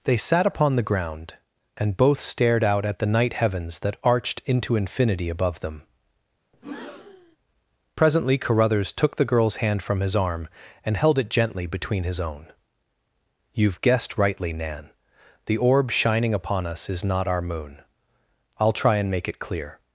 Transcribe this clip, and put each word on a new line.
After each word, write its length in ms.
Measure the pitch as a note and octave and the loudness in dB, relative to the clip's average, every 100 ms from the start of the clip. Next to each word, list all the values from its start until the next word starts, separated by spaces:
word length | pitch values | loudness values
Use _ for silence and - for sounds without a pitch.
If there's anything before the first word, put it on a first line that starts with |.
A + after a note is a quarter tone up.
They 120 | - A#2+ | 0 0
sat 300 | - E3+ F#3 | 2 2 2
upon 300 | - D3+ B2+ | 2 2 2
the 60 | |
ground 520 | A2 G2 E2 D#2 D#2+ - _ _ _ - | 0 -2 -2 -8 -14 -20 _ _ _ -4
and 200 | G#2+ F#2+ | -2 2
both 220 | C#3 C#3+ | 2 2
stared 440 | - - A#2+ A2+ | -2 2 2 4
out 220 | G#2+ G2+ | 2 2
at 140 | G#2 G2+ | -2 -4
the 60 | |
night 280 | G#2+ A2+ B2 | 0 2 0
heavens 460 | - A2+ F#2 E2+ - | 0 -2 -2 -6 -4
that 180 | G2+ - | -4 0
arched 380 | B2 B2 - - | 0 2 -2 -6
into 300 | - B2+ - | -2 -2 2
infinity 540 | A2 G2 - A#2+ F2+ E2+ | 0 0 0 0 0 -2
above 300 | E2+ F#2 E2 | -2 -2 -2
them. 240 | D#2+ D#2 _ _ _ _ _ _ _ _ D4 - C#5+ C#5+ G#4 F#4+ F4 _ _ _ _ _ _ | -10 -10 _ _ _ _ _ _ _ _ -16 -14 -14 -18 -20 -20 _ _ _ _ _ _ _
Presently 440 | - D#3 D#3 C3 C3+ | 2 2 4 0 -2
Carruthers 540 | - A2 A2 G#2+ G2 | 2 2 4 2 0
took 240 | - D3+ - | 0 0 0
the 80 | |
girl's 320 | B2+ A#2+ A2 - | 2 4 2 2
hand 260 | A2 G#2 | 0 -2
from 180 | - G2+ | -2 -2
his 160 | G2 G2+ | 0 0
arm 320 | F#2 E2 D#2+ - - - | 0 -4 -8 -14 -20 -10
and 120 | - | -4
held 240 | G#2 D#3 C3+ | 2 2 2
it 120 | G#2+ | 2
gently 360 | - A2+ F#2 F2+ | 0 0 -2 -4
between 380 | F2+ - G2 | -6 -4 -2
his 160 | F2+ F2 | -2 -2
own. 260 | E2 D2 D#2+ _ _ _ _ _ _ _ _ _ _ | -4 -8 -18 _ _ _ _ _ _ _ _ _ _
"You've 280 | - G#2 F2+ | 0 0 2
guessed 380 | A#2+ B2 - - | 0 2 0 0
rightly, 340 | G2+ F#2+ F2 | 0 0 -6
Nan. 380 | D#2+ D#2+ D2+ D2 _ _ _ - _ - | -4 -6 -8 -14 _ _ _ -20 _ -4
The 100 | G#2+ | 2
orb 340 | B2 C3+ C3 | 4 2 2
shining 440 | - A#2 A2 A#2 | 0 0 2 0
upon 320 | G#2 - G2 F2 | -2 -2 -4 -2
us 240 | E2 - | -4 -2
is 120 | F2+ | -2
not 240 | G2 F#2+ F#2 | 0 0 0
our 160 | F2+ | -2
moon. 380 | F2 E2 D2 C#2+ _ _ _ _ _ _ _ _ | -4 -6 -8 -16 _ _ _ _ _ _ _ _
I'll 140 | A2 | 0
try 240 | A2 B2 G#2 | 2 2 2
and 140 | G2 | 0
make 160 | F#2 - | -2 -4
it 120 | - | -10
clear." 420 | - F2 D2 - _ | -8 -8 -8 -14 _